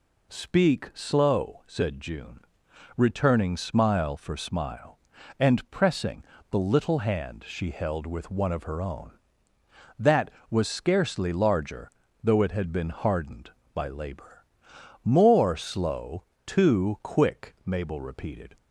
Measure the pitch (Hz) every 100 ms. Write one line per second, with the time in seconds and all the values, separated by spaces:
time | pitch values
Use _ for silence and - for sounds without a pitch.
0 | _ _ _ - - 175 180 123 - -
1 | - 143 147 113 - - _ - 85 69
2 | 85 78 60 62 _ _ _ - - -
3 | 120 - 143 120 92 87 - 113 110 98
4 | 76 71 - 76 - 85 69 60 - _
5 | _ - - - 135 123 - - 196 -
6 | 90 - - - _ 104 95 143 - 160
7 | 110 92 65 57 - - 87 - 78 80
8 | 80 85 - 95 98 85 - 80 95 73
9 | - _ _ _ _ _ _ - - -
10 | 117 151 - - _ 113 107 - - 196
11 | 160 - 90 87 107 90 69 65 - _
12 | _ _ 107 107 104 95 90 87 85 -
13 | 110 92 73 64 - _ _ - 71 69
14 | 73 73 - - _ _ _ - - -
15 | - 143 214 220 101 78 - 101 85 64
16 | 60 85 _ _ - - 185 104 95 107
17 | - - 127 - - _ - 92 85 76
18 | 65 - 80 64 - - _